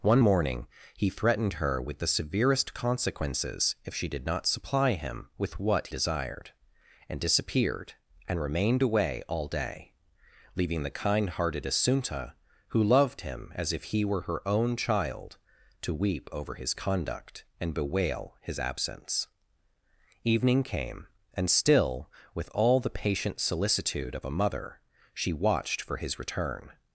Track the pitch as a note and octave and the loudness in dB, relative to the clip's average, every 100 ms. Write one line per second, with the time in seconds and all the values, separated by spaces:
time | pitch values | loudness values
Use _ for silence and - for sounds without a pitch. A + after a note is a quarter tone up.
0 | G2+ B2 A2+ F#2+ D2 A#1+ - - - - | 8 8 8 6 4 -2 -8 -16 -20 0
1 | G2 - A2 G2+ G#2+ D2+ D2+ C2 B1+ C#2+ | 0 2 2 2 0 0 0 0 -4 -4
2 | D#2+ - D2+ F#2+ B2+ C3+ - - A#2+ B2 | -2 -2 -2 2 2 2 -2 -4 -2 0
3 | - - D2 C2 B1+ G1+ - - - - | -2 -2 -4 -2 -6 -2 -2 -2 -10 -6
4 | E2 C#2+ C#2 E2+ - - - C#3 C3+ E2+ | -4 -4 -2 -2 -2 -4 -2 0 2 0
5 | D2+ A2+ - - G2+ - G2+ G2 - C#2 | -4 -6 -12 -4 -4 0 0 0 0 -4
6 | - D2+ B1+ - - _ _ _ _ - | -2 -2 -4 -8 -14 _ _ _ _ -20
7 | - C#2+ E2 - - C3 F#2+ G#1 - - | -8 -4 0 0 2 2 2 -2 -10 -18
8 | _ - - F2 C#2+ E2 G#2 B2 B2 A2 | _ -16 -4 -2 2 2 4 4 4 4
9 | D#2+ A#1+ - E2 D2 D#2 A#1+ G1+ - _ | 2 -2 -4 -2 0 -2 -4 -8 -16 _
10 | _ _ - - - - F2 E2 C#2+ - | _ _ -20 -20 -8 -2 0 2 -2 0
11 | G#2 G#2+ G2 - E2+ D2+ C2+ - - C3+ | 2 2 2 0 0 0 -2 0 2 2
12 | B2+ C2+ B1+ - _ _ _ A2+ G#2+ C3 | 0 -6 -8 -14 _ _ _ 2 6 6
13 | C#3 - C#2+ A#1+ G#1+ - D#2+ E2 - G#2+ | 4 -2 -8 -8 -8 -6 -4 -4 -2 0
14 | G#2 G2 E2+ E2 G2 G#2+ A#2+ A#2 - G#2 | 0 0 -2 -4 0 0 2 -2 0 0
15 | D2+ G#1+ G1+ - _ _ _ _ - D#2 | 0 -6 -12 -18 _ _ _ _ -4 0
16 | G2+ D2+ - D2 C#2+ - B1+ - - F#2+ | 0 0 -4 -8 -6 -6 -6 -4 0 0
17 | A#1+ A1 - - - _ E2+ D#2+ C#2+ F#2 | 0 -6 -10 -20 -20 _ -4 -2 0 0
18 | E2+ A#1 G1+ _ - C#2 B1+ - - G1+ | 0 -2 -8 _ -8 -4 -4 -4 -8 -8
19 | - - - _ _ _ _ _ _ _ | -6 -6 -6 _ _ _ _ _ _ _
20 | _ _ A#2 A2+ B2+ B2+ C3 D#2+ A#1 G1+ | _ _ 2 4 4 4 2 -4 -4 -8
21 | - _ _ - F2+ - - C#3+ C#2+ B1+ | -16 _ _ -2 0 2 6 6 4 -2
22 | - - - - D#2 - A#2 B2+ A#2+ - | -10 -20 -8 -6 -4 2 4 4 2 -2
23 | G#2+ G2 G#2 - - E2+ G2+ - - - | 0 0 -2 -4 -2 0 0 0 -2 -4
24 | B1+ C2 C2+ D#2 G2+ - - - _ _ | -4 -6 -4 0 0 0 -8 -14 _ _
25 | _ - - D2+ G2+ E2 - - - C#2+ | _ -4 -2 2 2 2 -2 -6 -4 -6
26 | C#2+ - - - D#2 A1+ - - _ | -4 -6 -6 -4 -4 -6 -12 -20 _